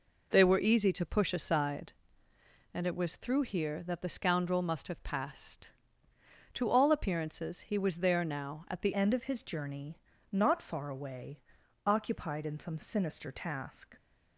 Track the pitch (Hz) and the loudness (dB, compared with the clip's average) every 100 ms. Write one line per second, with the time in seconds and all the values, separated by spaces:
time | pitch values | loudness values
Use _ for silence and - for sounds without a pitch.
0 | _ _ _ 190 185 185 214 233 196 - | _ _ _ 6 8 6 4 4 4 2
1 | 175 - 196 165 - 160 143 143 165 _ | 0 0 0 -2 2 2 2 -4 -10 _
2 | _ _ _ _ _ _ _ 185 175 175 | _ _ _ _ _ _ _ -4 -2 0
3 | 175 - - 269 262 185 151 151 170 175 | -2 -2 0 0 0 -2 -2 -4 -4 -4
4 | 175 - 185 180 175 180 175 160 - 170 | -2 0 2 2 2 0 0 -4 -4 -8
5 | - 139 143 - - - - _ _ _ | -4 -4 -6 -10 -14 -14 -18 _ _ _
6 | _ _ _ - - - 247 247 285 311 | _ _ _ -20 -16 -4 4 6 6 4
7 | - 170 160 - 160 175 - 208 190 170 | 2 0 -2 -6 -8 -8 -4 0 0 2
8 | 180 175 170 143 139 151 165 185 208 202 | 2 2 0 -2 -6 -10 -8 -2 0 2
9 | 202 247 - 262 - 160 143 139 143 165 | 2 2 0 -6 -4 -6 -4 -6 -10 -14
10 | _ _ _ 190 220 339 - 151 147 131 | _ _ _ 2 2 2 -2 -6 -6 -8
11 | 139 131 127 143 _ _ _ _ - 208 | -8 -10 -12 -14 _ _ _ _ 2 2
12 | 214 - 175 151 156 151 - 160 - 214 | 0 -4 -4 -4 -4 -6 -6 -8 -4 -2
13 | 170 - 147 - 175 143 - - - - | -2 -4 -10 -8 -6 -6 -8 -14 -18 -20
14 | _ _ _ | _ _ _